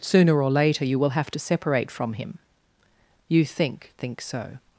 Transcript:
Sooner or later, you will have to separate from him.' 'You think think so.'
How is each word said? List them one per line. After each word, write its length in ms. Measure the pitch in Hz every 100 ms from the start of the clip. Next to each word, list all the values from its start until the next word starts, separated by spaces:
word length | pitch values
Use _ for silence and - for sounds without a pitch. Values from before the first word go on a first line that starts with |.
Sooner 380 | - 190 170 151
or 80 | 135
later, 340 | 143 151 147
you 140 | 135 131
will 140 | 143
have 200 | 143 143
to 80 | 143
separate 520 | - 170 156 131 110
from 220 | - 117
him.' 260 | 107 - - _ _ _ _ _ _ _ _ _
'You 160 | 165
think 480 | 147 - 147 - - _
think 240 | 127 113
so.' 380 | - 127 - 135 _